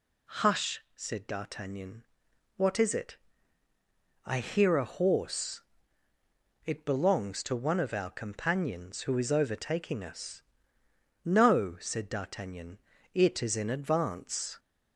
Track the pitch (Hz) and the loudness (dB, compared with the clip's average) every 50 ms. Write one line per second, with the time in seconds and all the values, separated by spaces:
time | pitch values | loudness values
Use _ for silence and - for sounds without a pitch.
0 | _ _ _ _ _ - - - - 208 190 - - - - - _ _ _ - | _ _ _ _ _ -12 -6 4 4 4 4 4 -2 -6 -6 -8 _ _ _ -12
1 | - - 120 101 95 - 107 98 101 - - - 101 95 98 98 95 95 107 113 | -8 -6 -6 -6 -6 -6 -6 -6 -6 -8 -10 -10 -8 -8 -8 -8 -8 -10 -12 -14
2 | - _ _ _ _ _ _ _ _ _ _ - 190 190 185 - 226 202 - 104 | -18 _ _ _ _ _ _ _ _ _ _ 2 2 2 4 2 2 2 2 -4
3 | - - - _ _ _ _ _ _ _ _ _ _ _ _ _ _ _ _ _ | -4 -6 -16 _ _ _ _ _ _ _ _ _ _ _ _ _ _ _ _ _
4 | _ _ _ _ _ - 127 127 113 - - 202 202 185 170 143 123 - - - | _ _ _ _ _ -4 -2 -2 -2 -2 2 4 4 6 6 2 2 -2 -2 2
5 | 175 196 175 113 85 - - - - - - - _ _ _ _ _ _ _ _ | 4 4 4 2 0 -2 -6 -6 -6 -8 -10 -12 _ _ _ _ _ _ _ _
6 | _ _ _ _ _ _ _ _ _ _ _ _ _ - 147 - _ - 135 131 | _ _ _ _ _ _ _ _ _ _ _ _ _ -4 -4 -4 _ 0 0 4
7 | 160 190 190 131 101 101 95 - - - 127 120 123 147 175 190 151 117 - 104 | 4 4 4 4 0 -2 -6 -8 -4 -4 -4 -2 0 0 0 0 0 -2 -2 -4
8 | 95 92 - - 117 104 101 - - 160 180 190 180 131 90 87 87 92 - - | -4 -6 -8 -8 -10 -8 -10 -4 -2 0 0 0 0 -2 -4 -6 -10 -10 -12 -6
9 | - - 127 123 123 120 143 151 151 117 107 - - - 156 175 - - 151 110 | -2 0 0 0 2 2 2 2 2 0 -2 -6 -4 -4 -4 -4 -2 -6 -6 -6
10 | 92 80 - - - - - - _ _ _ _ _ _ _ _ _ _ _ _ | -6 -8 -10 -12 -12 -12 -14 -16 _ _ _ _ _ _ _ _ _ _ _ _
11 | _ _ _ _ _ 170 180 214 233 240 190 127 101 90 85 90 - - - 113 | _ _ _ _ _ 2 6 8 8 8 8 6 2 0 -6 -8 -10 -6 -4 -4
12 | 107 98 - 104 95 - - - 101 95 90 87 85 85 92 - _ _ _ _ | -4 -4 -4 -6 -6 -6 -8 -8 -8 -8 -8 -10 -10 -12 -14 -16 _ _ _ _
13 | _ _ _ 180 180 175 - - 123 113 104 110 107 107 127 143 139 - 156 170 | _ _ _ 4 4 4 4 0 -2 -2 0 0 0 -2 -2 -2 0 2 2 2
14 | 160 113 87 - - - - - - - - - _ _ _ _ _ _ _ | 2 0 -2 -6 -8 -8 -8 -8 -6 -8 -12 -16 _ _ _ _ _ _ _